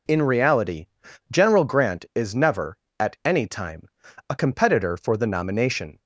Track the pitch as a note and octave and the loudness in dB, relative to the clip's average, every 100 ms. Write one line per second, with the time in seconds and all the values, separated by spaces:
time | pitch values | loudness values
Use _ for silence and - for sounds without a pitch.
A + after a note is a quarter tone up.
0 | - D#3 C#3+ A#2+ C#3 C3+ F#2 D#2+ - _ | 0 2 2 2 4 2 0 -6 -12 _
1 | - - _ - G#3+ G#3 D3 C3+ A#2+ F2 | -20 -20 _ 2 4 4 4 2 0 -2
2 | - - A2 A2+ D#3 G2 D2+ - _ _ | -6 -4 -4 0 0 0 -8 -10 _ _
3 | G#2+ - - F3 G#2+ - F2 D#2+ - _ | -4 -2 -2 -2 -2 -8 -10 -10 -18 _
4 | - - _ C#3 D3 - A3+ C3+ F2+ F2 | -20 -20 _ -2 -2 0 2 2 0 -4
5 | - A2 A2+ F2+ F2+ G#2 B2+ - D#2+ - | -2 -2 -2 -2 -4 -2 -2 -4 -10 -14